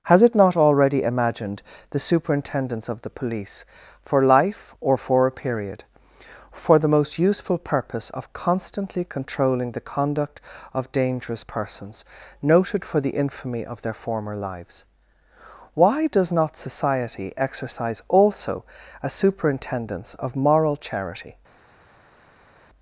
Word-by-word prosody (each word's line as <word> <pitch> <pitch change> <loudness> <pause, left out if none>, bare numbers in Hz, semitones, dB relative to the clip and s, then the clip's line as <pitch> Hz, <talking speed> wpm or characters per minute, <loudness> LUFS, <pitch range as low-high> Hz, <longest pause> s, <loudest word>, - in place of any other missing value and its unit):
Has 175 +5 +7
it 240 0 +7
not 190 -5 +5
already 140 -3 +4
imagined 115 -4 -2 0.3
the 145 - -2
superintendence 140 -7 0
of 120 -1 -7
the - - -8
police, 115 -6 -3 0.4
for 135 -1 +2
life 135 +11 +3
or 135 -1 +2
for 130 0 +2
a - - -3
period, 115 -7 -7 0.7
for 160 -2 +4
the 155 - 0
most 150 0 +2
useful 185 -1 +1
purpose 125 -8 -2
of - - -11
constantly 185 +1 -2
controlling 130 -5 -2
the - - -8
conduct 145 +1 -3 0.3
of 130 0 -5
dangerous 130 -3 -1
persons, 105 -1 -4 0.4
noted 175 +6 +3
for 150 - -1
the 135 -1 -4
infamy 130 -5 -4
of 120 -3 -12
their 115 -1 -5
former 105 -2 -6
lives? 95 -4 -8 0.9
Why 210 - +4
does 195 - +2
not 160 -3 0
society 125 -7 +1
exercise 125 -4 -3
also 200 +2 +3 0.4
a - - -4
superintendence 135 - +2
of 125 - -7
moral 150 +2 +3
charity? 100 -8 -8
135 Hz, 125 wpm, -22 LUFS, 120-160 Hz, 0.9 s, Has